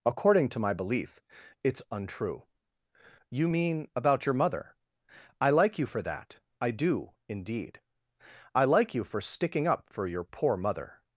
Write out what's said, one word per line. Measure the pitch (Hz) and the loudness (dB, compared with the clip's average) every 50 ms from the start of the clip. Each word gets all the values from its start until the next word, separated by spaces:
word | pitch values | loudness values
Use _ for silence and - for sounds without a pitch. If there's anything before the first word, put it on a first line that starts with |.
| _ | _
"According | 123 120 - - 202 208 185 143 123 | 0 -2 4 4 4 6 6 4 2
to | - 120 | 0 -2
my | 107 101 101 | -2 -2 -2
belief, | 87 92 98 123 117 78 - - - _ _ - - - - _ _ - | -2 -2 -2 -2 -4 -4 -8 -12 -20 _ _ -20 -20 -20 -20 _ _ -2
it's | 135 127 - - _ | -2 -2 -2 -10 _
untrue." | 113 101 98 92 - - 117 92 73 - - _ _ _ _ _ _ _ _ _ _ _ - - - _ _ _ | -8 -8 -8 -8 -6 -4 -4 -4 -4 -8 -12 _ _ _ _ _ _ _ _ _ _ _ -20 -20 -20 _ _ _
"You | 123 131 160 | -4 -2 0
mean | 170 165 170 170 170 165 156 147 _ _ | 0 0 0 0 0 -2 -2 -6 _ _
about | 127 123 143 139 131 - | 0 2 2 2 2 2
your | 143 | 0
mother. | 131 127 156 180 120 - - - _ _ _ _ _ _ _ _ - - - - _ _ | 2 2 2 0 0 -4 -8 -12 _ _ _ _ _ _ _ _ -20 -20 -20 -20 _ _
I | 131 139 | 2 4
like | 143 156 185 214 - - | 4 4 4 2 2 -2
you | 139 | -4
for | - - 113 | -4 -4 -6
that; | 85 85 76 67 - _ - _ _ _ _ _ | -4 -4 -6 -8 -10 _ -20 _ _ _ _ _
I | 127 123 | -4 -4
do, | 113 107 147 180 147 92 - - _ _ _ - | -2 0 0 0 0 -2 -4 -8 _ _ _ -10
indeed. | 107 101 90 104 113 113 90 - - - _ _ _ _ _ _ _ _ - - - - - - _ | -8 -8 -6 -6 -6 -6 -6 -8 -14 -20 _ _ _ _ _ _ _ _ -20 -20 -20 -20 -20 -2 _
I | 127 139 | 4 4
like | 131 151 208 233 - | 6 6 4 4 2
you | - 123 98 | -2 -4 -4
for | - - 104 | -2 -4 -6
sticking | - - - - 175 170 - 156 147 170 | -4 -6 -4 -4 -4 -2 0 0 2 2
up | 127 - - _ | 0 0 -2 _
for | - - 98 | -6 -4 -4
your | 90 87 90 85 | -2 -2 -6 -6
poor | _ - - 160 139 110 | _ -6 -2 0 0 0
mother. | 92 90 104 87 78 69 - - _ _ _ _ | 0 -2 -2 -4 -4 -8 -12 -16 _ _ _ _